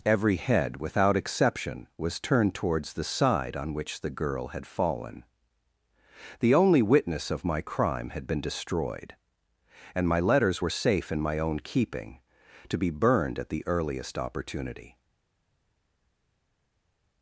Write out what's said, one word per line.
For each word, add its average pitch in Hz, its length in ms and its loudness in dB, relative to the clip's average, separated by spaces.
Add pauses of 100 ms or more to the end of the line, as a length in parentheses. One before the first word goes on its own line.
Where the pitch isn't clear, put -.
Every 107 340 4
head 71 400 2
without 95 380 2
exception - 800 -2
was 82 240 -4
turned 110 360 2
towards 80 380 -2
the 80 100 -6
side 76 520 0
on 73 200 -4
which - 260 -6
the 78 80 -4
girl 67 380 -4
had 67 180 -8
fallen. 60 600 -4 (1120)
The 120 160 6
only 175 260 6
witness 98 480 2
of 78 160 -4
my 78 160 0
crime 65 480 -2
had 69 160 -8
been 73 160 -2
destroyed, 67 760 -4 (760)
and 90 140 0
my 85 120 4
letters 101 440 2
were 85 100 0
safe 98 420 0
in 80 80 -2
my 78 200 -2
own 78 220 -2
keeping, - 580 -4 (480)
to - 100 -4
be 87 120 0
burned 78 500 0
at 62 80 -8
the - 180 -6
earliest 76 520 -4
opportunity." 64 800 -8 (2250)